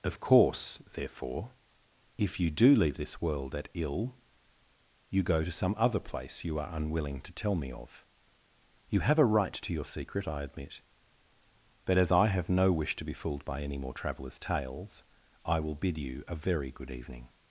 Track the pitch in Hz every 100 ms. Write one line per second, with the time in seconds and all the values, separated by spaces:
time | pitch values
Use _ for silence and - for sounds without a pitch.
0 | - - - 127 78 - - - - -
1 | 69 - 64 67 117 - _ _ _ _
2 | _ - 101 - 85 76 127 131 78 67
3 | 76 - 82 73 67 73 - 87 76 76
4 | 127 123 _ _ _ _ _ _ _ _
5 | _ 95 87 80 80 - 92 104 117 107
6 | - 65 65 - 87 76 73 78 78 80
7 | 73 69 - - 104 92 67 58 60 -
8 | _ _ _ _ _ _ _ _ _ 101
9 | 85 151 123 107 95 - - 80 69 71
10 | 69 98 82 73 71 - 69 - _ _
11 | _ _ _ _ _ _ _ _ - 92
12 | 87 90 104 95 85 92 95 82 76 -
13 | 76 73 82 71 - 69 71 69 65 -
14 | 76 69 - - - 80 65 69 101 -
15 | _ _ _ _ - 82 78 76 95 78
16 | 69 65 - 80 92 85 67 - 65 62
17 | 60 62 62 _ _